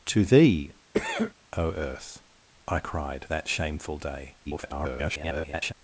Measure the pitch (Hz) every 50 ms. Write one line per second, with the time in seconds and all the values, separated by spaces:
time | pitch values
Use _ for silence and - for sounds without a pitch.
0 | _ - - 110 101 90 127 139 165 139 95 78 71 78 - - _ _ _ -
1 | - 906 880 740 220 - - _ _ _ - 90 82 82 - - 76 69 65 -
2 | - - - - - _ _ _ _ _ _ _ _ - 90 80 - - - 85
3 | 73 71 67 67 - - 82 78 - - - - 82 78 76 76 - - 76 73
4 | - 73 69 69 69 67 - _ _ 73 73 71 - - 69 71 73 69 64 64
5 | 71 - - - - 80 71 76 80 71 73 82 - - - _